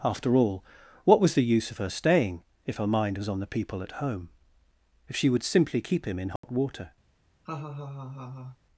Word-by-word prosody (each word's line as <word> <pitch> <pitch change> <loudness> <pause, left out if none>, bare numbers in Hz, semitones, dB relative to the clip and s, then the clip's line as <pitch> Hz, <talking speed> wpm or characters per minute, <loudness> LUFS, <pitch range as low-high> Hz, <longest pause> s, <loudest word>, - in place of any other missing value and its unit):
After 125 -1 +1
all, 100 -7 +3 0.4
what 210 +3 +8
was 175 -4 +4
the 140 - +5
use 115 -1 +1
of 115 - -13
her 95 -2 -4
staying, 100 - +2 0.2
if - - -6
her 105 - -2
mind 105 -2 0
was 105 +1 -6
on 95 -2 -3
the 100 - -7
people 100 -4 -5
at - - -13
home, 110 - -6 0.8
if - - -9
she 140 - +3
would 125 -2 +1
simply 155 -9 +2
keep 175 +8 -3
him 95 -4 -4
in 95 +1 -6
hot - - -12
water? 125 -9 -4
110 Hz, 185 wpm, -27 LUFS, 95-135 Hz, 0.8 s, what